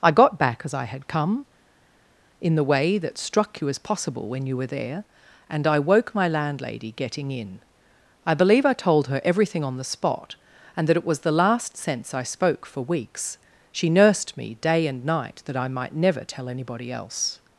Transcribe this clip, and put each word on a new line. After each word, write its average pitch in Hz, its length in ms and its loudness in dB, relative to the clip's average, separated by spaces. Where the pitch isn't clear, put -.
I 170 60 8
got 202 300 6
back 123 260 0
as 143 80 -6
I 131 120 -6
had 135 200 -12
come, 190 400 -2
in 165 160 2
the 151 80 2
way 147 340 2
that 165 180 -6
struck - 460 -2
you 147 60 -2
as 139 100 -4
possible 131 500 -6
when 131 200 -6
you 131 100 -4
were 131 80 -4
there, 135 380 -8
and 151 200 -2
I 151 100 4
woke 190 380 4
my 185 120 2
landlady 139 640 -4
getting 139 400 -6
in. 110 300 -8
I 160 80 2
believe 202 320 6
I 262 80 4
told 151 320 4
her 135 180 -2
everything 180 400 0
on 131 140 -6
the 131 60 -8
spot, - 500 -4
and 160 120 0
that 165 80 6
it 170 100 0
was 156 140 0
the 160 120 0
last 196 460 2
sense 131 380 -6
I 127 80 -4
spoke - 420 0
for - 160 -8
weeks; 131 560 -8
she - 180 -2
nursed 196 460 4
me 113 200 -8
day 160 320 0
and 131 180 -6
night 151 400 -6
that 135 100 -8
I 127 120 -2
might 127 260 -6
never 165 300 0
tell - 260 -12
anybody 123 420 -10
else." - 500 -8